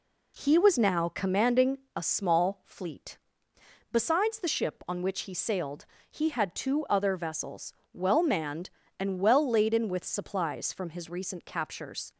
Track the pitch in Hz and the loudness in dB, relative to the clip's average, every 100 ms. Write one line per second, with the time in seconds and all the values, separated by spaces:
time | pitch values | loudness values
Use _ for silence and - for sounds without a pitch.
0 | _ _ _ - 277 320 392 254 202 180 | _ _ _ -6 4 6 6 6 2 2
1 | 170 - 190 190 240 247 254 269 _ - | -2 -2 0 2 4 4 2 0 _ -8
2 | - - 185 170 180 202 _ - 175 143 | -4 -2 2 2 2 -2 _ -10 -8 -8
3 | - - _ _ _ _ - - _ 233 | -16 -20 _ _ _ _ -20 -20 _ -2
4 | - 330 440 - 349 - 175 _ - 180 | 2 2 2 0 -4 -2 -2 _ -6 -2
5 | 180 185 - 180 - 196 139 147 - _ | -2 -4 -8 -6 -2 -2 -2 -8 -14 _
6 | _ - 311 277 196 - 262 294 - 196 | _ -2 -2 0 -2 -2 -2 -2 2 2
7 | 196 185 165 156 135 104 - _ _ - | 2 -2 -4 -6 -8 -10 -14 _ _ -4
8 | 185 254 349 180 151 151 185 _ _ - | 2 4 4 0 -2 -6 -8 _ _ -6
9 | 196 185 202 269 285 226 214 226 220 180 | -4 2 4 4 4 2 2 2 0 -4
10 | - - - 196 165 131 - - 175 160 | -4 -8 -4 -4 -2 -4 -8 -6 -8 -8
11 | 165 175 190 - - 175 156 - 139 - | -8 -8 -8 -10 -8 -6 -6 -8 -10 -10
12 | - | -12